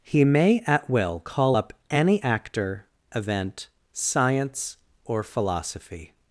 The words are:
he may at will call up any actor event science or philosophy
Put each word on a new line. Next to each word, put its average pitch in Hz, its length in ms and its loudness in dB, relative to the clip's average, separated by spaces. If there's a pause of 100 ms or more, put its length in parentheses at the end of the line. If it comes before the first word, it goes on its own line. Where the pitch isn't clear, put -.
he 147 200 2
may 170 420 4
at 147 240 0
will 92 300 0
call 131 380 0
up 107 180 0 (180)
any 180 320 2
actor 104 640 -4 (280)
event 101 540 -4 (240)
science 135 840 -2 (280)
or 110 180 -2
philosophy 87 960 -6 (140)